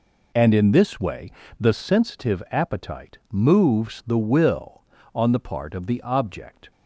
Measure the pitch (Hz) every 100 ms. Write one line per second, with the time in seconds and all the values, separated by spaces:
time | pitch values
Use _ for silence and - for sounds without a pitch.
0 | _ _ _ 120 117 107 104 131 208 -
1 | 87 64 - - - - 113 107 - 208
2 | 233 - 120 90 - 123 170 101 - 67
3 | 67 - _ 98 117 202 175 110 110 -
4 | - 117 107 143 156 82 - - _ _
5 | _ - 117 120 - 78 73 92 87 120
6 | 120 131 113 - - _ - _